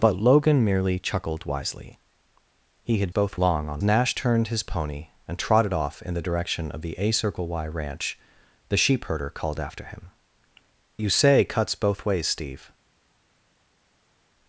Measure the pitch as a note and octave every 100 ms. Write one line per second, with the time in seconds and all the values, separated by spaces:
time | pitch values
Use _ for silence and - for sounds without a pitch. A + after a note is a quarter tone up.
0 | A2+ F2+ A2+ D3 D3+ C#3+ A2 F#2+ F#2+ F#2
1 | - F#2+ E2 D#2+ D#2+ C#2 C2 - - -
2 | _ _ _ _ _ _ _ _ - A2
3 | F#2+ G#2 G2+ - F2+ D#2+ D2+ D2 G2+ G#2+
4 | B2 - B2 A2+ A2 A2+ - F2+ D2+ C#2+
5 | D2 _ - E2+ - A2 G#2+ F2 C#2+ -
6 | - F2 E2 E2+ E2+ - D#2 D#2 E2 E2
7 | G#2+ A2 G#2+ F#2 E2+ E2+ D#2 D#2+ D2 C#2+
8 | - - _ _ _ _ _ G2+ - C3
9 | - D#2+ C#2+ - D#2+ D2+ C#2+ - - -
10 | F2 _ _ _ _ _ _ _ _ -
11 | G#2 - C#3 C3+ G#2 - G#2+ - G2+ G2+
12 | G#2+ F#2+ D#2 - D2 B1+ - _ _ _
13 | _ _ _ _ _ _ _ _ _ _
14 | _ _ _ _